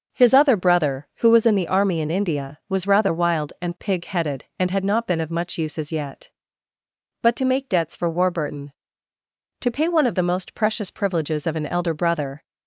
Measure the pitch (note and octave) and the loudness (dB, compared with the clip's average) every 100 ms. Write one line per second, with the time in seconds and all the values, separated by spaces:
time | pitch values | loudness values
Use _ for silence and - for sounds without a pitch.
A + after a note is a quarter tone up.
0 | _ _ A#3+ C4+ D4 G3+ F3+ F3 D3+ C3+ | _ _ 6 6 4 4 4 2 0 -4
1 | - _ A3+ A3+ A3+ G3+ F3 F#3 G3+ E3 | -10 _ 4 6 4 2 0 0 2 0
2 | D3+ F3+ F#3+ D3 C#3 D3 _ F#3+ G3 G3+ | -2 -2 -2 -2 -6 -14 _ -4 2 2
3 | G#3+ E3 F3 E3 D3 - F3 - - F#3 | 2 0 0 0 -4 -6 -6 -6 -4 -4
4 | - F#3 D3+ C#3 - - F3+ F#3+ G3 G#3+ | -2 -4 -2 -6 -10 -4 -2 0 0 -2
5 | - E3 D#3 E3 F3 - D#3 - D3 D#3 | 0 -2 0 -2 -4 -4 -4 -4 -4 -4
6 | C#3+ - - _ _ _ _ _ _ _ | -4 -10 -20 _ _ _ _ _ _ _
7 | _ _ A#3 A#3 C4 C4 - F3+ E3 - | _ _ 0 0 0 -2 0 -2 -2 -2
8 | E3+ E3 F#3 E3+ D3 D3 C#3+ _ _ _ | -2 0 0 0 -4 -6 -12 _ _ _
9 | _ _ _ _ _ _ A#3+ A3+ E4 E4+ | _ _ _ _ _ _ -2 0 0 2
10 | C4 F#3 F3 F3+ - - G#3+ - G3+ - | 2 0 0 -2 -4 -2 -2 -2 -8 -4
11 | G3 F3 D#3 D#3 E3+ D#3 D3+ F3 E3+ D#3 | -2 -2 -2 -2 -2 -4 -4 -4 -4 -2
12 | E3+ E3+ C#3 C#3 _ _ | -2 -2 -6 -8 _ _